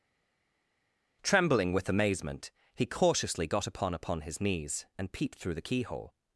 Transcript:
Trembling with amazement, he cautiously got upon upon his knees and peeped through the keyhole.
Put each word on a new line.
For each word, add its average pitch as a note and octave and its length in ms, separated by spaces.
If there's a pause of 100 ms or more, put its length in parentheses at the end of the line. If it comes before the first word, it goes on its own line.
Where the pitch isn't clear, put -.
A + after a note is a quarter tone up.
(1200)
Trembling C3+ 520
with F#2 160
amazement, F#2+ 600 (240)
he B2 120
cautiously - 600
got G#2 220
upon F#2 260
upon E2 280
his E2 180
knees F2 460 (140)
and F#2 120
peeped - 280
through F2 160
the D#2+ 80
keyhole. F#2 500 (220)